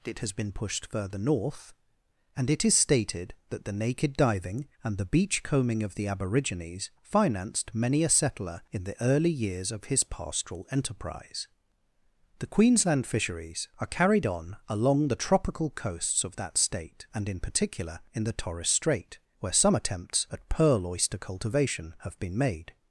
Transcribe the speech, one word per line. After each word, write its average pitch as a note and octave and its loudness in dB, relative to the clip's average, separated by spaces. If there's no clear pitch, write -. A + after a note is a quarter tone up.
It A2+ -8
has A2 -6
been G#2 -4
pushed - -6
further G2+ -6
north, A#2+ -2
and B2+ 0
it D#3 2
is A3 6
stated G2+ 2
that - -8
the G#2 -4
naked B2 0
diving A2 2
and G#2+ -2
the G2 -2
beach F#3+ 2
combing A#2+ 2
of G2+ -6
the G#2 -2
aborigines F#2+ -2
financed A#2 0
many B2 2
a E3 0
settler F2+ 0
in F2+ -6
the G2+ -8
early D3 4
years G2 -4
of G#2+ -10
his C3+ 0
pastoral F2 -6
enterprise. - -6
The - -4
Queensland G3+ 6
fisheries E2 -4
are - -6
carried F#3+ 4
on F2 -4
along C3+ 4
the A2+ 0
tropical F#3 2
coasts - -2
of F#2 -8
that F#2+ -4
state - -2
and G2+ -2
in F#2 -4
particular E2+ -4
in A2+ -2
the A2 -2
Torres - -4
Strait, - 0
where F#2 -4
some G3 6
attempts - -2
at - -14
pearl B2+ 4
oyster F2+ -2
cultivation G#2 -2
have - -10
been F2+ -6
made. G#2 -2